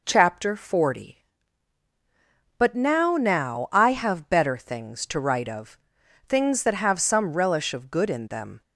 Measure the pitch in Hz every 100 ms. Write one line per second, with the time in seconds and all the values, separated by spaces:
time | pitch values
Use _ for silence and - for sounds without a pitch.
0 | - - 233 - 208 208 - 185 151 113
1 | 104 - _ _ _ _ _ _ _ _
2 | _ _ _ _ _ _ 240 240 277 311
3 | 339 339 226 175 131 120 123 190 233 254
4 | 233 175 151 175 143 127 - 120 113 117
5 | - 156 139 127 117 110 107 - _ _
6 | _ _ _ 269 277 262 233 202 208 185
7 | - 220 196 156 185 160 - 131 131 160
8 | 180 123 113 113 104 104 _